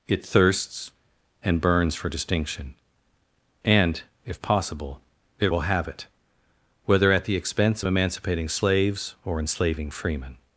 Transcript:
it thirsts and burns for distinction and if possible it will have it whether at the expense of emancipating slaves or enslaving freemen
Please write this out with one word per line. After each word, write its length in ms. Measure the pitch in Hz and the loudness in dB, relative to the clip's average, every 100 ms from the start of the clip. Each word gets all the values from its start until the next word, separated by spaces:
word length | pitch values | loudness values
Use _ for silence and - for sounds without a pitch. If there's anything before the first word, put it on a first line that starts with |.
| - | -2
it 180 | 98 | -2
thirsts 640 | - 107 95 95 - - - _ _ _ _ _ | 4 6 6 4 -6 -12 -16 _ _ _ _ _
and 180 | 95 85 | -2 0
burns 340 | 87 87 85 | 2 2 0
for 140 | - - | -2 -8
distinction 640 | 80 - 87 76 - 69 - _ _ _ _ _ _ _ _ | -8 -4 -4 -4 -10 -14 -16 _ _ _ _ _ _ _ _
and 380 | - 107 87 82 - _ | 2 4 4 -2 -12 _
if 160 | - - | -12 -12
possible 580 | - 104 - 76 71 67 _ _ _ _ | 0 0 0 -8 -10 -12 _ _ _ _
it 100 | 98 | 0
will 160 | 85 | 0
have 260 | 80 92 82 | 0 -2 -2
it 180 | - - _ _ _ _ _ _ _ | -12 -18 _ _ _ _ _ _ _
whether 280 | - 98 98 | 2 4 6
at 120 | 95 | 4
the 120 | - 92 | 2 -4
expense 480 | - - 104 107 | -2 2 2 2
of 60 | |
emancipating 640 | 95 95 92 - - 85 80 | 0 2 0 -2 -4 -2 -4
slaves 680 | - 98 98 101 101 - - | 0 2 2 2 -2 -10 -10
or 160 | - 80 | -6 -4
enslaving 520 | 78 - 87 76 76 | -4 -2 -2 -2 -8
freemen 480 | - 92 73 65 62 _ | -6 -4 -4 -8 -14 _